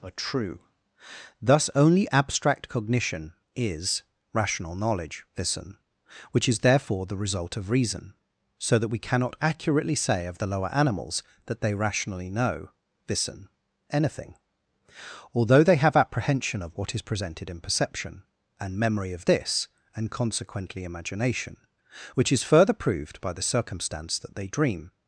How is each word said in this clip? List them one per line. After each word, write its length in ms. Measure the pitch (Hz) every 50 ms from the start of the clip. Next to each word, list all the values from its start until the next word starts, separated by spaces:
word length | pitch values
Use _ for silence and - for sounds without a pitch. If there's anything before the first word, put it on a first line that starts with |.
| -
are 80 | 90
true. 480 | _ - - - - 131 110 90 - - _ _ _ _ _ _ _ _ - - - - - - _ _
Thus 280 | 107 110 139 156 - - -
only 340 | 139 147 160 170 190 208 -
abstract 560 | - 139 139 - - - - 151 135 - -
cognition 680 | - - 123 107 107 123 120 - - - 82 78 78 _ _ _ _ _
is 480 | 123 120 104 82 76 90 95 - - _ _ _ _ _ _ -
rational 420 | 113 107 - - - 90 82 85
knowledge 500 | 92 107 113 110 90 82 73 - - - _ _
(wissen), 400 | - 90 - - - - 98 98 _ _ _ _ _ _ _ - - - -
which 180 | - 123 - 135
is 100 | 117 -
therefore 460 | - 127 131 143 - - 107 95 95
the 180 | 92 104 92 104
result 340 | 98 98 92 85 87 -
of 120 | 113 95 98
reason, 440 | 117 135 123 104 98 82 - 95 - _ _ _ _ _ _ _ _
so 200 | _ - - 127
that 160 | 110 110 107 113
we 60 | 104
cannot 360 | - - 127 123 127 123 - _
accurately 540 | 151 156 156 - - 165 147 147 - 160 151
say 300 | - - - 110 90 87
of 120 | 87 87
the 100 | - 107
lower 220 | 95 98 98 95 90 -
animals 500 | 143 147 139 104 82 58 78 - - - _ _ _ _
that 160 | - 117 _
they 120 | - 107 104
rationally 560 | 98 107 104 - - - 110 95 90 90 92
know 420 | 95 113 127 113 82 78 85 - _ _ _ _ _ _ _
(wissen) 420 | - 104 - - - - - 98 - _ _ _ _ _ _ _ _
anything, 460 | - 147 156 131 - - - - - _ _ _ _ _ _ _ _ _ _ _ - - - - - - - - -
although 300 | 120 117 107 131 143 160
they 140 | 190 180
have 180 | 135 147 156 -
apprehension 680 | 151 127 - - 120 - - 139 127 - - - 104
of 160 | 87 82 -
what 160 | - 98 - -
is 60 | 107
presented 480 | - - 113 95 101 85 78 - 95 90
in 100 | 87 85
perception, 640 | - - - - 147 - - - - 82 82 92 _ _ _ _ _ _ _ _
and 180 | 104 95 95
memory 340 | 101 113 113 107 104 95 92
of 140 | 90 87 -
this, 420 | - 175 - - - - - - _ _ _ _ _ _
and 160 | 107 110 104
consequently 720 | - - 123 117 - - 101 - - 101 95 87 - 95 90
imagination, 760 | 85 85 85 82 - 95 101 120 131 110 - - - - _ _ _ _ _ _ _ - - - - -
which 180 | - 127 - 147
is 100 | 120 -
further 300 | - 156 156 190 202 220
proved 460 | _ - 143 98 73 73 - - -
by 120 | - 95 87
the 160 | 90 - -
circumstance 720 | - 120 110 - 101 87 - - - 78 78 82 - -
that 160 | - - -
they 120 | 107 98
dream. 440 | 92 - 143 151 135 95 80 76 92 _ _ _